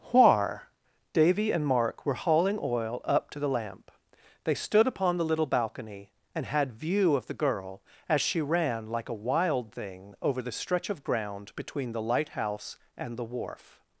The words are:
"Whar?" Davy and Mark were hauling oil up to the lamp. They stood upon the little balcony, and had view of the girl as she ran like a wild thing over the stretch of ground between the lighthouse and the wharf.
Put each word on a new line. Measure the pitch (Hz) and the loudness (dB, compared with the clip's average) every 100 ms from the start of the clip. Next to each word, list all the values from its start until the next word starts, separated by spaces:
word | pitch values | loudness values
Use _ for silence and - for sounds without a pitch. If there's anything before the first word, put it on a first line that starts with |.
| - | 4
"Whar?" | 247 220 107 101 - - _ _ _ _ | 8 8 8 2 -4 -14 _ _ _ _
Davy | - 160 180 220 | 4 4 4 0
and | 170 147 | 0 2
Mark | 127 117 - - | 2 2 0 -4
were | |
hauling | 123 - 156 185 208 | -2 2 2 2 -2
oil | 139 120 113 120 | -2 -2 -2 -4
up | - 143 - | 0 0 0
to | 147 | -4
the | 143 | -2
lamp. | 127 107 101 - _ _ _ - _ | -2 -4 -10 -20 _ _ _ -20 _
They | - | -2
stood | 139 - 208 226 | -2 2 4 4
upon | - 185 175 | 2 0 2
the | |
little | 165 160 | 0 2
balcony, | 151 131 113 - 110 101 98 _ _ | 2 2 0 -4 -10 -12 -14 _ _
and | 170 110 | -8 -2
had | 151 139 | 0 -2
view | 113 151 202 185 | -4 -2 2 2
of | 139 - | 2 -2
the | |
girl | 120 147 104 95 95 _ - - | -2 -2 -2 -6 -14 _ -20 -2
as | 147 | 0
she | - 165 | 0 -2
ran | 143 170 151 113 110 | 0 0 0 -2 -4
like | 117 113 | -6 -4
a | 110 | -6
wild | 113 143 180 131 110 | -2 0 2 -2 -4
thing | 123 101 92 98 - | -8 -8 -10 -16 -4
over | 160 127 | -2 -2
the | 117 | -4
stretch | - - 180 - | -8 -2 -2 -2
of | 165 | -6
ground | - 120 104 101 101 | -2 -2 -2 -6 -10
between | - - 147 127 | -10 -8 -6 -4
the | 113 | -4
lighthouse | 110 127 156 143 110 104 - - _ - | 0 0 0 -2 -2 -4 -8 -16 _ -10
and | 120 | -8
the | 117 | -6
wharf. | 117 123 101 - - - _ _ | -6 -6 -6 -8 -18 -20 _ _